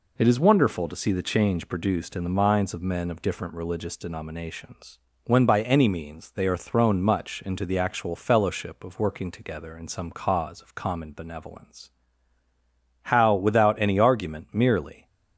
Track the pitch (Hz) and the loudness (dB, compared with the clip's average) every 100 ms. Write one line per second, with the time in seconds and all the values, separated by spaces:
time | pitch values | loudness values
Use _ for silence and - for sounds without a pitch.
0 | _ - 117 120 175 208 123 - 85 - | _ 2 2 6 4 6 2 0 -6 -4
1 | - 92 - 110 104 87 - 87 95 87 | -2 -2 0 2 2 0 -4 -4 -2 -2
2 | 80 92 87 95 101 104 95 85 92 87 | -4 -6 -2 2 2 2 0 -4 -4 -4
3 | 87 78 101 - 87 82 85 85 85 - | -4 -4 -4 -4 -8 -8 -6 -4 -6 -10
4 | 87 80 80 82 82 - - - - - | -8 -8 -8 -10 -10 -12 -18 -20 -20 -20
5 | _ _ - 123 120 107 117 139 120 87 | _ _ 2 4 4 2 4 4 4 0
6 | 73 78 - - 95 90 - 117 117 95 | -6 -16 -14 -2 -2 -2 0 2 4 2
7 | 101 92 - - 95 92 90 92 92 - | 2 0 -4 -12 -8 -6 -4 -2 -2 -4
8 | 87 85 - 113 95 - 87 - 95 - | -8 -8 2 2 2 -2 -12 -14 -16 -4
9 | 104 - 92 - - 78 80 82 82 - | -4 -2 -10 -10 -12 -12 -12 -14 -12 -8
10 | 85 - - 90 73 - - - 101 87 | -10 -4 0 0 -2 -12 -20 -8 -6 -6
11 | 78 73 82 80 82 82 - - - _ | -8 -14 -12 -12 -14 -18 -20 -20 -20 _
12 | _ _ _ _ _ _ _ _ _ _ | _ _ _ _ _ _ _ _ _ _
13 | - 120 113 101 101 110 107 107 104 98 | 0 4 6 4 4 6 4 4 0 4
14 | 117 123 85 78 - 107 127 98 73 - | 4 4 -2 -10 -6 0 2 2 -2 -16
15 | _ _ _ | _ _ _